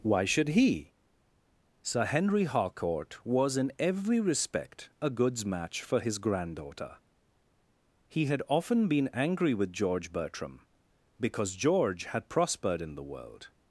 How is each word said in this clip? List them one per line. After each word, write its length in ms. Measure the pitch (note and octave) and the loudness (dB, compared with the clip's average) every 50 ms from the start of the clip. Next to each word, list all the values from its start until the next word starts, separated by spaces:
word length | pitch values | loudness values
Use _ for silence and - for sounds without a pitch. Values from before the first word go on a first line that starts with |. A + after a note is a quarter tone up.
Why 240 | - A2 G#2 F2+ F#2+ | 4 4 4 4 4
should 240 | G2 - D#3 D3+ D3 | 2 2 2 2 4
he? 440 | D3+ A3 C4+ A#3 A#2 D#2 C#2+ - _ _ _ _ _ _ _ _ _ _ _ _ _ _ _ _ _ _ _ | 4 4 4 4 2 -2 -6 -14 _ _ _ _ _ _ _ _ _ _ _ _ _ _ _ _ _ _ _
Sir 220 | - - A#2+ A2 | -4 -2 0 0
Henry 400 | G2 - D3+ F#3+ G3+ G3+ G#3 G3 | 2 2 2 2 4 4 2 2
Harcourt 760 | C#3 A#2+ B2+ G2 F2+ - - F#2 E2+ E2 D2+ D#2 _ - - _ | 2 2 0 0 0 -2 -2 -2 0 0 -2 -4 _ -14 -12 _
was 320 | A2+ B2 B2+ C3+ C#3 C3 | 0 2 4 4 2 2
in 160 | C3+ C3 C#3 - | 0 0 0 0
every 420 | - D#3 F3+ F#3 G3 G3 G#3+ A#3+ A#3 | -2 -2 0 0 -2 0 0 2 2
respect 680 | G#3+ F#3 D3 - - - - - C2+ - - - - - _ _ | 2 2 2 0 -2 -2 -4 -6 -6 -6 -16 -20 -20 -20 _ _
a 120 | D3+ D3 | -4 -4
goods 340 | B2 A2 B2 B2+ B2 A2+ G#2 | 2 2 2 2 2 -2 -4
match 380 | G#2 F#2 F2 E2+ E2+ - - - | -2 -2 -2 -4 -6 -8 -10 -4
for 160 | - C3+ A#2 | 0 0 0
his 180 | G#2 A#2+ G#2+ | 0 0 -4
granddaughter. 800 | G2+ G2+ A2 G2+ F#2 F2 E2+ D#2+ D#2 D2+ C#2+ C#2+ - - C2 - - _ _ _ _ _ _ _ _ _ _ _ _ _ _ _ _ _ _ _ _ _ | -2 0 0 0 0 -2 -4 -6 -8 -10 -12 -10 -12 -12 -12 -12 -20 _ _ _ _ _ _ _ _ _ _ _ _ _ _ _ _ _ _ _ _ _
He 180 | _ - D#3+ D#3 | _ -2 -2 0
had 160 | C3+ D3 C3+ - | 0 0 -2 0
often 400 | - C#3 E3 E3+ - B3 A#3 A3 | 2 2 0 2 2 2 2 4
been 220 | F#3 D3+ C#3+ C#3 B2+ - | 4 4 2 2 0 0
angry 400 | A#2+ C3+ E3 F#3 F3+ F3+ D#3 B2 | 0 0 0 2 2 2 2 2
with 180 | G2 G2+ F#2 | 2 0 -2
George 400 | F2 G2 G#2 F2+ F2+ F#2 E2+ E2 | 0 -2 0 0 0 -2 -4 -4
Bertram 560 | E2+ F2+ D#2+ C#2+ - - D#2+ C#2 C2 C2 _ _ _ _ _ _ _ _ _ _ _ _ | -6 -6 -6 -6 -6 -8 -10 -10 -12 -18 _ _ _ _ _ _ _ _ _ _ _ _
because 360 | A#2 A2 - - G#2+ F#2+ F#2 | -4 -4 -2 -2 -4 -4 -4
George 500 | F#2 G#2+ D3 F#3 F#3+ D3 G2+ F#2 F2 - | 0 2 2 4 4 2 2 0 -4 -8
had 240 | - - A2+ - _ | -4 -6 -6 -6 _
prospered 520 | - D#3+ F3 - - - - G2 F2 E2 | 0 0 0 0 -2 -4 -2 -2 -2 -2
in 140 | E2+ D#2 D2 | -4 -8 -10
the 80 | C#2+ C#2 | -10 -10
world. 460 | C#2+ C#2 B1+ A#1+ A1+ G#1+ G#1 - - _ _ _ _ | -10 -12 -12 -12 -16 -18 -18 -20 -20 _ _ _ _